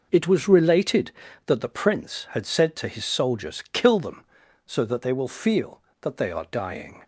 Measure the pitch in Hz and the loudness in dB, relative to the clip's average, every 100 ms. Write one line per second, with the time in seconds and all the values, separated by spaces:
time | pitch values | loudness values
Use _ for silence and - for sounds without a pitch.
0 | _ 175 165 185 202 185 160 175 - 208 | _ 0 2 0 6 6 8 4 4 0
1 | - - - - - 131 123 - 202 196 | -2 -12 -20 -18 -2 -2 -2 0 0 0
2 | - - - 113 101 - 165 - 110 110 | -8 -14 -8 -8 -4 0 0 0 -8 -8
3 | - - 131 117 - - - - 247 220 | -6 -2 -2 -2 -6 -12 -10 2 2 2
4 | 104 - _ _ _ _ _ - 110 120 | -2 -12 _ _ _ _ _ -2 -2 -2
5 | 127 131 127 - 220 208 - - _ _ | -2 -2 -4 -2 0 0 -2 -14 _ _
6 | 147 - 98 82 80 120 92 78 71 - | -10 -4 -4 -4 -6 -6 -6 -10 -14 -20